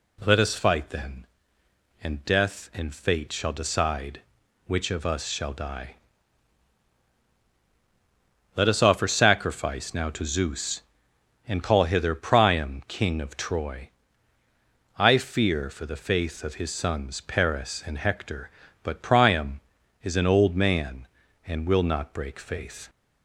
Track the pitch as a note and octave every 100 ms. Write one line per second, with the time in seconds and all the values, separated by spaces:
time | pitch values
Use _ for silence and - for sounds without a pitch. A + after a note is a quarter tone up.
0 | _ _ G#2 G#2 G#2 - G#2 E2 - D2+
1 | C#2 B1+ - _ _ _ _ _ _ _
2 | D#2+ D2 - G2 G2+ - - - D#2+ -
3 | - E2+ D2+ - E2 D2 D2+ - D#2 C#2+
4 | C2+ - _ _ _ _ - F2+ - F2
5 | E2+ D2+ - - D2 C#2+ C#2+ C2+ C2+ -
6 | _ _ _ _ _ _ _ _ _ _
7 | _ _ _ _ _ _ _ _ _ _
8 | _ _ _ _ _ - G#2 G#2 A2 F#2
9 | F#2+ - A2+ G2 F2 - D#2 C#2 - F2
10 | D#2+ - D#2+ D#2+ F2 C#2 - - _ _
11 | _ _ _ _ - F#2 - G#2 E2 F#2
12 | E2 D#2+ - A#2+ G#2+ E2+ C#2+ C2+ - -
13 | G2 D#2+ C#2+ - - E2+ D2 C2+ C#2+ _
14 | _ _ _ _ _ _ _ _ _ -
15 | G#2+ B2+ - - G#2+ D#2 C#2 - D2 D2
16 | - F#2 E2 - D#2 - E2+ - F2+ D2+
17 | C2+ - - - E2+ C#2+ - - - D2+
18 | G#2 - - C#2 - _ - _ - D#2+
19 | - B2 B2 E2+ C#2+ C#2 _ _ _ _
20 | G2 F2 F2+ G2 G2+ F2 G2 F2 C#2 C2
21 | B1+ _ _ _ - D#2+ E2+ F#2+ E2+ D#2
22 | D2 - C#2 - - D2+ B1 - - _
23 | _ _